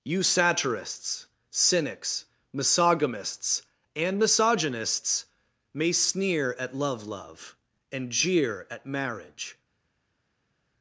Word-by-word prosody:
You 180 +5 -2
satirists, 175 0 +1 0.2
cynics, - - +2 0.3
misogamists 150 -1 +2 0.3
and 180 +5 -1
misogynists 215 - +2 0.5
may 160 +4 0
sneer 175 -6 +1
at 130 +1 -7
love 135 -7 -4
love, 90 -6 -13 0.4
and 130 -2 -7
jeer 165 +7 +1
at - - -13
marriage. 135 -4 -7
150 Hz, 85 wpm, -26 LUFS, 130-175 Hz, 0.5 s, cynics